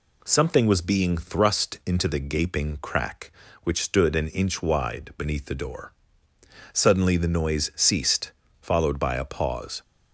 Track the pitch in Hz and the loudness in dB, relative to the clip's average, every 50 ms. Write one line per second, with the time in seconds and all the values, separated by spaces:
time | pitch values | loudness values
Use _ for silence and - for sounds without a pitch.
0 | _ _ _ _ - - - 151 156 165 - 139 117 107 101 87 82 87 101 98 | _ _ _ _ -4 0 2 2 2 4 4 4 6 6 4 2 2 0 2 2
1 | 92 90 87 80 - - - 85 104 107 107 - - - - - _ - 90 87 | 2 2 0 -2 -4 -4 0 2 2 2 2 0 -6 -6 -8 -10 _ -2 -2 0
2 | - 85 76 71 69 71 76 78 85 87 - 73 73 76 73 69 - - - - | 0 -2 -2 -4 -4 -4 -2 -2 -2 -2 -2 -4 -4 -4 -6 -8 -10 -12 -10 -10
3 | 57 - - _ - - _ - - - - - _ 87 82 - - - - 101 | -10 -10 -12 _ -20 -20 _ -20 -20 -20 -20 -6 _ -4 -4 -4 -6 0 2 2
4 | 87 78 76 80 78 78 - 92 95 95 - - - 80 78 73 64 58 60 67 | 2 4 2 0 -2 -2 -2 -2 -2 -2 -2 -4 -2 0 0 0 0 -4 -6 -10
5 | - - - - 76 73 76 71 69 - 67 67 71 65 62 - - - _ _ | -14 -16 -10 -8 -4 -4 -4 -4 -4 -6 -8 -8 -6 -8 -10 -12 -14 -16 _ _
6 | _ _ _ _ _ _ _ _ - _ - - - - _ - - 113 95 95 | _ _ _ _ _ _ _ _ -20 _ -20 -20 -20 -8 _ 4 6 6 6 6
7 | 92 92 90 85 82 82 85 85 80 80 78 76 71 - _ - - - 104 80 | 4 4 4 4 2 2 2 2 2 2 0 0 -2 -4 _ 0 0 2 2 0
8 | 64 - - - - - _ _ _ _ _ _ - - 90 85 80 73 69 69 | 0 0 -2 -2 -4 -12 _ _ _ _ _ _ -2 0 2 2 2 2 0 0
9 | - 65 64 64 67 - - - 76 67 62 60 57 - - - _ _ _ _ | -2 -2 -2 -4 -6 -6 -4 -2 -2 -2 -2 -6 -8 -10 -12 -14 _ _ _ _
10 | _ _ | _ _